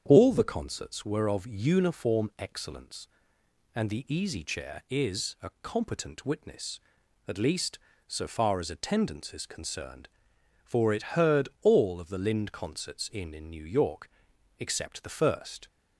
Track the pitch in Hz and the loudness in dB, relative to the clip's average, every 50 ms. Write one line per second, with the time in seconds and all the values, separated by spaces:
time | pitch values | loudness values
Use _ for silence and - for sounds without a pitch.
0 | _ - 143 165 240 269 226 - - - - 90 71 67 - - - - - - | _ 12 12 12 12 10 6 2 0 0 -2 -6 -6 -6 -10 -10 -10 -10 -12 -10
1 | - 104 104 107 107 104 101 101 90 123 110 98 107 147 180 190 180 175 156 - | -4 -2 0 0 2 2 0 0 -2 -6 -8 -2 2 4 4 4 4 2 -2 0
2 | - 120 113 110 107 107 _ - 101 - _ - - - 73 65 64 - - - | 0 2 2 2 0 -2 _ -8 -10 -10 _ -10 -10 -10 -10 -12 -14 -16 -18 -18
3 | - _ _ _ _ _ _ _ _ _ _ _ _ _ _ 113 110 104 104 - | -18 _ _ _ _ _ _ _ _ _ _ _ _ _ _ -2 -2 -2 -2 -4
4 | 139 - 143 170 202 202 135 90 - - - - 71 69 76 76 _ _ 127 143 | -4 -2 -2 -2 -2 -2 -4 -6 -6 -6 -6 -6 -6 -8 -12 -12 _ _ -2 -2
5 | 139 101 87 - - - - _ - 92 _ _ - - - 233 226 - 107 - | -2 -2 -2 -4 -6 -6 -8 _ -12 -12 _ _ -14 -4 -2 -2 -2 -2 -6 -8
6 | - 76 69 - - 127 156 - _ - - - - - - - _ _ _ _ | -8 -10 -12 -8 -4 -4 -4 -4 _ -18 -14 -12 -12 -12 -12 -12 _ _ _ _
7 | _ _ _ _ _ - 90 92 107 139 180 175 - - - - _ _ _ _ | _ _ _ _ _ -8 -4 0 0 0 0 0 -4 -6 -8 -12 _ _ _ _
8 | _ _ - - 92 78 - - 113 104 98 92 85 80 85 - - - 208 214 | _ _ -6 -6 -6 -4 0 2 2 2 2 0 -2 -6 -8 -8 -4 -2 0 0
9 | 220 - 78 73 - - - - - _ - - 82 - - 82 69 65 64 65 | 0 0 -4 -10 -12 -14 -12 -12 -12 _ -12 -10 -10 -8 -8 -8 -8 -10 -12 -16
10 | 64 - _ _ _ _ _ _ _ _ _ _ _ _ - 120 113 110 107 107 | -20 -20 _ _ _ _ _ _ _ _ _ _ _ _ 0 2 4 4 2 0
11 | - - - 170 170 160 151 143 139 - _ _ - 208 226 175 113 95 87 87 | -2 -2 0 2 4 4 4 2 2 -2 _ _ 4 6 6 6 4 2 -2 -8
12 | 85 80 98 92 95 107 110 107 104 98 - - - 80 76 - - - - - | -8 -6 -4 -2 0 0 0 0 -2 -4 -6 -8 -8 -8 -8 -10 -12 -12 -10 -10
13 | - - - 104 90 80 76 78 78 80 82 80 78 80 98 139 139 85 76 - | -10 -8 -8 -8 -8 -8 -10 -12 -12 -12 -12 -12 -10 0 2 2 2 2 0 -8
14 | - _ _ _ _ _ _ _ _ _ _ _ 120 - - - - - - - | -16 _ _ _ _ _ _ _ _ _ _ _ -8 -6 -4 -6 -6 -8 -12 -14
15 | - 98 - - 165 139 80 - - - - - - - _ _ _ _ _ | -14 -12 -2 2 2 2 2 0 -6 -14 -14 -16 -18 -20 _ _ _ _ _